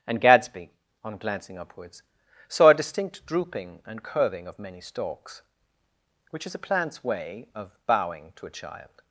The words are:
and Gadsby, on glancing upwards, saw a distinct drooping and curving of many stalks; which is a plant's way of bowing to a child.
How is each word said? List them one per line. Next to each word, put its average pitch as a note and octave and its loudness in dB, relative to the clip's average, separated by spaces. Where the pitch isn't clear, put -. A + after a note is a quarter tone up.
and A#2 -4
Gadsby, A#2 6
on G#2+ -12
glancing G2 -8
upwards, F2 -18
saw D#3+ 10
a D3+ 10
distinct - -6
drooping G#2 -8
and A2 -14
curving F#2+ -2
of E2+ -14
many F#2 -14
stalks; - -10
which D#3+ -10
is E3+ -10
a - -10
plant's F3 -2
way G2 -6
of G2+ -14
bowing F2 0
to F#2 -14
a - -14
child. - -16